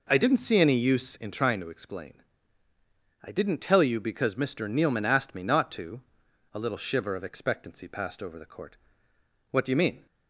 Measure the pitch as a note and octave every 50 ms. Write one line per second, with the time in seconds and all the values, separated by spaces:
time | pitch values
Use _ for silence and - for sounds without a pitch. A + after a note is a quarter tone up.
0 | _ - C#3 C#3 A3 B3+ C4+ A#3 - - A3+ G3 E3 D3 C3 A#2+ A#2+ C3 C3+ B2
1 | - - - - A#2 G#2 - - C#3 B2+ A2+ F#2+ F2+ E2 E2 - - _ G2+ F2+
2 | D2+ C#2 - _ _ _ _ _ _ _ _ _ _ _ _ _ _ _ _ _
3 | _ _ _ _ - - G#2+ E3+ G#3 G3+ E3+ C3 - - F#3 G3 D#3 B2+ A#2 A2+
4 | G2+ A2+ G2+ - C3+ A2 F#2 A2 C#3 C3 - - A2 G#2 A2 C#3+ E3 D3+ B2 A2
5 | G#2 G#2+ C3 C3+ - - - F#2 F2+ G2+ C#3 D#3+ C3+ - - - F2 E2 G2+ B2+
6 | _ _ _ _ _ _ _ _ _ _ - G#2+ A2 A#2 G2+ F#2+ - - - C3
7 | F#2+ G#2 F#2+ F#2 F#2 F#2+ - - - B2+ A#2 - - - - - F#2 F2 - G#2+
8 | G2 F2+ - - G#2 F2+ D#2+ E2 D#2 _ - - - - - _ _ _ _ _
9 | _ _ _ _ _ _ _ _ _ _ - C3 - C3 C3 C#3+ F3+ C#3 B2 -
10 | _ _ _ _ _